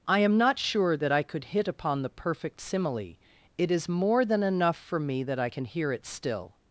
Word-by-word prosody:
I 195 +2 +5
am 205 +1 +5
not 260 +4 +5
sure 185 - +2
that 145 -1 +1
I 145 +1 +5
could 145 -2 -8
hit 205 +6 -1
upon 145 -6 -2
the 130 - -4
perfect 165 -2 -5
simile; 125 - -3 0.4
it 175 +1 +1
is 175 -2 +1
more 200 +8 +3
than 215 -3 +2
enough 180 -4 +2
for 170 - -4
me 135 -3 -2
that 135 -1 -3
I 120 -1 0
can 130 +2 -6
hear 150 +2 -3
it 125 - -5
still. - - -6
170 Hz, 225 wpm, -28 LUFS, 140-195 Hz, 0.4 s, I